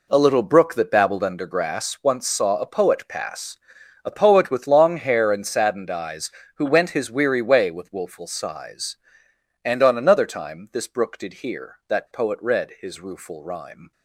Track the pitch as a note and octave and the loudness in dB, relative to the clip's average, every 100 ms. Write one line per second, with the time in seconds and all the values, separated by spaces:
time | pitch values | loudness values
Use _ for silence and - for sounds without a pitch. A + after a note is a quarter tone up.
0 | _ C#3+ C#3+ C3 G2 D#3 E3 A#2+ - G#2+ | _ 4 4 4 4 4 4 0 2 4
1 | G2 G2 F#2+ F2+ F2+ F2+ E2 F2 - - | 2 0 -4 -6 -6 -4 -4 -4 -8 -2
2 | C#3 B2+ - - G#2 G2 - - F#3+ G2 | -2 -2 -6 -2 -2 -2 -4 0 2 0
3 | - - - - - - _ - - _ | -4 -10 -10 -12 -16 -18 _ -20 -20 _
4 | - - G#3 G3 - B2+ - C#3+ E3 E3+ | -14 2 6 6 2 -4 2 4 4 2
5 | B2+ A#2 A2 G2+ G2 A#2+ G#2+ G2 F#2 F2 | -2 0 0 -2 -2 0 0 -2 -8 -8
6 | E2 D#2+ - - - _ C#3+ D#3 F3 D3+ | -8 -10 -14 -14 -20 _ 2 2 2 -4
7 | A2+ A#2+ C#3+ B2+ A2 C3 F#2+ E2+ F2+ G2 | -4 -2 0 0 2 2 2 -4 -10 -10
8 | F2 - F2 - F#2 D2+ C2+ - - - | -10 -12 -12 -10 -10 -10 -16 -12 -12 -12
9 | _ _ _ _ _ _ B2 B2 C3 A#2+ | _ _ _ _ _ _ -6 4 4 4
10 | C#3+ G3+ A2 G2 D2+ D#2+ G#2 A#2+ - B2 | 4 4 2 -6 -12 -14 -10 -10 -8 -4
11 | A2+ - G2+ E2 C3 D#2+ B1+ _ _ G#2 | -4 -4 -12 -10 -10 -10 -12 _ _ -4
12 | - - A2 G#2 A2 A2 E2+ - F#2+ E2+ | -4 -4 -4 -2 -2 -2 -2 -12 -14 -12
13 | F#2+ F2+ - D#2+ D2+ F2 C#2 - E2 _ | -14 -14 -14 -14 -12 -12 -12 -20 -20 _